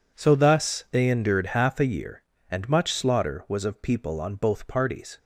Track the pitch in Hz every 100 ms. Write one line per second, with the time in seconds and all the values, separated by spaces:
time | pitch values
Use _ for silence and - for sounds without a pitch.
0 | _ - 156 143 143 156 - - - 131
1 | 127 120 107 98 90 113 127 - 135 82
2 | 52 - _ _ _ 92 107 156 175 -
3 | 131 123 82 73 - 101 101 - - 120
4 | 76 78 85 101 110 101 - 127 131 -
5 | - -